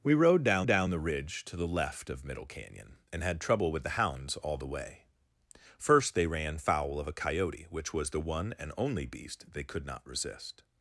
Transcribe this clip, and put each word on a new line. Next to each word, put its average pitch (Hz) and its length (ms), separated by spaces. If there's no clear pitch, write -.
We 143 120
rode 165 280
down 95 240
down 95 240
the 85 120
ridge 76 440
to - 120
the 85 100
left 82 420
of 65 140
Middle 65 220
Canyon, 50 500
and 82 100
had 87 200
trouble 101 320
with 80 100
the - 160
hounds 71 380
all 76 200
the 67 120
way. - 380
First 147 340
they 85 140
ran 78 320
foul 73 400
of 71 80
a 76 60
coyote, 80 580
which 80 200
was 78 200
the 78 80
one 80 400
and 78 180
only 101 300
beast - 460
they 71 100
could 69 220
not 64 200
resist. - 560